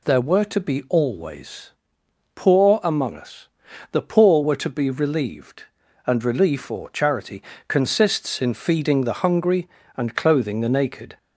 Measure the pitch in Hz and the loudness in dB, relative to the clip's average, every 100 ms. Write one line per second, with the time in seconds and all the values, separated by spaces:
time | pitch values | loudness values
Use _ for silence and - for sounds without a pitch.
0 | - 131 127 190 208 202 170 135 - 170 | 2 0 2 0 0 -4 -2 -6 0 0
1 | 143 92 80 71 71 - - _ _ _ | 0 -4 -12 -12 -16 -20 -20 _ _ _
2 | _ _ _ - 190 185 202 214 175 151 | _ _ _ -2 2 6 6 4 0 -2
3 | 127 76 - - - _ _ - - 156 | -4 -6 -18 -20 -20 _ _ -20 -6 -6
4 | - - 214 160 147 139 151 135 139 131 | 0 4 6 6 2 -2 -4 -2 -4 -2
5 | 147 156 127 - - - - _ _ _ | -2 -2 -4 -8 -18 -20 -20 _ _ _
6 | - 120 120 123 185 139 - 107 85 - | -2 0 0 2 0 0 -6 -10 -10 -2
7 | 151 120 - 101 - - _ 143 135 - | -2 -2 -8 -16 -16 -20 _ 0 0 2
8 | 208 - - - 123 113 - 165 147 139 | 2 0 -8 -4 -2 -2 -2 0 2 0
9 | 120 - 180 175 175 185 170 _ _ - | 0 -2 0 0 0 -2 -4 _ _ -6
10 | 120 - 160 151 104 107 117 135 135 - | -4 0 2 2 0 -2 0 0 -2 -6
11 | 120 - _ | -18 -20 _